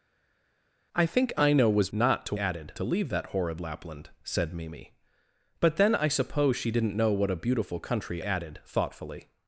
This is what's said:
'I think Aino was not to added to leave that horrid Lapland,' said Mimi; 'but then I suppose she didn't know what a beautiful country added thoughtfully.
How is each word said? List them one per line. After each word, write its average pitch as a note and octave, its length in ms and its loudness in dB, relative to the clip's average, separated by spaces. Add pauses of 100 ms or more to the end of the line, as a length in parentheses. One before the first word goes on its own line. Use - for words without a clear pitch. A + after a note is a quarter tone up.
(960)
'I E3+ 120 4
think B3+ 300 2
Aino D3 320 6
was G#2 220 4
not A2+ 360 2
to - 120 -2
added E2+ 380 -4
to F#2+ 80 -2
leave D#3 260 -2
that F2 160 -2
horrid E2+ 340 -2
Lapland,' D#2 500 -8 (140)
said E2+ 300 -2
Mimi; D#2+ 400 -10 (680)
'but E3 160 2
then G#3+ 180 4
I D#3 140 0
suppose C#3+ 480 0
she - 140 -2
didn't A2 260 0
know A2 160 2
what G2 180 2
a F#2 60 0
beautiful G#2+ 440 -2
country G2 440 -4
added E2+ 400 -4
thoughtfully. D#2+ 640 -6 (180)